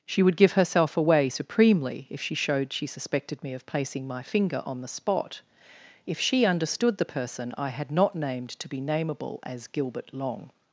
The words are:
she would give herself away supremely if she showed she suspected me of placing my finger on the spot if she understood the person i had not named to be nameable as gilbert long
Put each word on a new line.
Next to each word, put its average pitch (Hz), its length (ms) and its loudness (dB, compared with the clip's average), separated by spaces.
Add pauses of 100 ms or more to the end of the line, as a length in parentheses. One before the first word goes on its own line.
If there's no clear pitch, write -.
she - 180 2
would 185 140 6
give 190 160 8
herself 170 440 2
away 151 320 4
supremely 139 800 2
if - 120 -10
she - 140 -6
showed 139 380 -2
she - 140 -6
suspected - 560 -6
me 135 100 -8
of 131 140 -12
placing 135 400 -4
my 127 160 -8
finger 185 420 0
on 127 160 -8
the 127 80 -10
spot - 520 -4 (680)
if 170 100 -4
she 254 280 2
understood 180 500 0
the - 80 -2
person 123 540 -6
i 139 100 -4
had 131 220 -6
not 180 240 4
named 127 340 -4 (120)
to - 60 -12
be 135 140 -6
nameable 151 600 -4
as 127 240 -10
gilbert 123 480 -6
long 131 360 -6 (220)